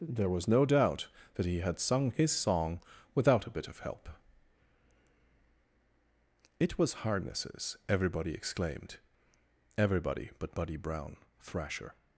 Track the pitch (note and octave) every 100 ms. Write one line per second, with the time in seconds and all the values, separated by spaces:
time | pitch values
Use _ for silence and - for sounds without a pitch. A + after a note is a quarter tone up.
0 | D#3+ A#2 F#2+ F2+ F2 A#2 C#3 C#3+ A2 C#2+
1 | - - - - F2+ F2 F#2 E2 - C3
2 | C3+ - D#3 - - F2 D#2+ E2+ - -
3 | - - C3 A#2+ - D#2+ - - - -
4 | - - - - _ _ _ _ _ _
5 | _ _ _ _ _ _ _ _ _ _
6 | _ _ _ _ _ _ F3+ - D#3 -
7 | A2 G2 E2+ - - - - - - G2
8 | F#2 E2 E2 - - - E2+ C#2 - -
9 | _ _ _ _ _ _ _ - G#2 F#2
10 | C#2+ C2+ B1 - - - E2 D2+ D#2 D#2+
11 | C#2+ - _ _ - F2+ D2 - G#1 -
12 | _